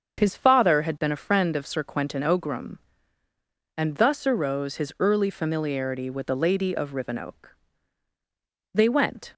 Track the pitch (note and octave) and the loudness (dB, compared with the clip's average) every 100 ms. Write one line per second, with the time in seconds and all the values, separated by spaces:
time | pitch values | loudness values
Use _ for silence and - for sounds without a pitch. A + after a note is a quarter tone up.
0 | _ - G3+ - B3+ C4 G3 D3+ D#3 D3+ | _ 0 0 4 4 6 6 4 2 -2
1 | D3+ D3+ - G3+ F3 D3 - D#3+ C#3+ D3 | -2 -4 0 0 2 -2 -4 -6 -4 -4
2 | C#3 C#3 D3 F3+ D3+ B2+ D2+ - _ _ | -2 -2 0 0 -2 -6 -8 -14 _ _
3 | _ _ _ _ _ _ _ - D#3 C#3+ | _ _ _ _ _ _ _ -4 -4 2
4 | A#3+ D4 C#4 A#3 C#3 C#3 C#3 - D3 - | 2 2 -2 0 0 -2 -4 -6 -8 0
5 | G3+ G#3 G3 - D#3 D#3+ D3+ C3+ C3 B2+ | 0 2 0 -2 -4 -2 -2 -2 -4 -4
6 | C3 C3+ C3+ C3 E3 F#3+ F#3 F3+ D3 C3+ | -6 -6 -4 0 2 2 0 -2 -4 -6
7 | B2 A#2 D#2+ _ - _ _ _ _ _ | -6 -6 -8 _ -20 _ _ _ _ _
8 | _ _ _ _ _ _ _ F#3+ A3+ C#4 | _ _ _ _ _ _ _ 2 2 2
9 | A3 - - | 0 -4 -18